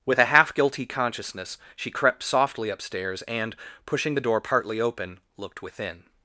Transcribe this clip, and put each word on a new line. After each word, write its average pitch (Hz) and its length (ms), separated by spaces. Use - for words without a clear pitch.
With 127 140
a 123 80
half 147 300
guilty 139 320
consciousness, 110 720
she - 160
crept - 320
softly 127 480
upstairs 95 540
and, 113 320
pushing 151 300
the 143 80
door 113 220
partly 110 380
open, 98 400
looked 101 240
within. 90 440